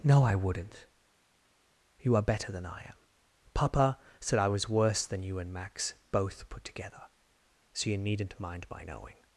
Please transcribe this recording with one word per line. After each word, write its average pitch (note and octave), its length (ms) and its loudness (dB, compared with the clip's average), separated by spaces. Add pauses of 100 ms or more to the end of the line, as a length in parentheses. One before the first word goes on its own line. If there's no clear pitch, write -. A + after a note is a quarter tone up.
"No, C#3 200 8
I G#2+ 120 4
wouldn't. F#2 520 -4 (1120)
You A#2+ 180 2
are G#2 60 4
better G#2+ 320 -2
than F2+ 140 -8
I - 180 -12
am. - 140 -18 (560)
Papa C3+ 460 2 (200)
said - 200 0
I G2+ 80 4
was G2+ 200 0
worse A2 380 2
than F#2+ 180 -6
you F#2+ 160 -6
and F2+ 140 -8
Max - 400 -8 (180)
both G2 380 -2
put - 140 -14
together. - 400 -14 (720)
So - 160 -4
you G#2 80 0
needn't G2+ 420 -4
mind F2 300 -10
my - 140 -14
knowing." - 420 -14 (140)